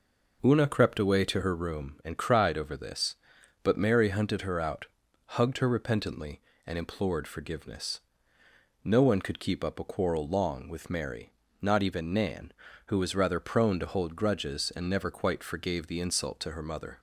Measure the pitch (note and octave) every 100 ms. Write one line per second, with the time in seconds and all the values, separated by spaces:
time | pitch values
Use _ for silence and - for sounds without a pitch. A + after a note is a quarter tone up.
0 | _ _ _ _ B2 D3+ C#3+ - A#2+ -
1 | G2 G2 F#2+ G2 F#2+ E2+ E2+ D#2 C#2+ D2+
2 | D#2+ E2 - A#2+ F#2+ D#2 D2 - - -
3 | - - _ - - _ F#2+ - G#2+ A#2+
4 | G#2+ F#2+ G#2+ G2+ F#2+ F2 D#2 C#2 - _
5 | _ _ _ - A#2+ C3 B2+ A#2 - A2
6 | G2 D2+ D2+ D2 _ _ - E2+ D#2+ -
7 | G2 E2 C#2+ - D2 D#2 - A1+ - -
8 | _ _ _ _ _ _ _ _ F#2 A2+
9 | C#3 G2 - - - E2+ E2+ - - -
10 | F2+ D#2+ D2 F#2+ F2 C2 C2+ E2 - F2
11 | C#2+ A1+ - _ _ _ G2+ G#2 G2 F2
12 | E2 G2+ F#2+ - D#2 - - - - G2
13 | F2 F#2+ F2+ F2 - A#2 A2+ F2+ E2+ G2
14 | E2+ E2 G#2+ G2 C#2+ C#2+ - - F2+ G2
15 | F2+ - F#2+ E2 - F2 F#2 F2 D#2+ E2+
16 | F2+ - C#2 - - D#2 D#2 D#2 - -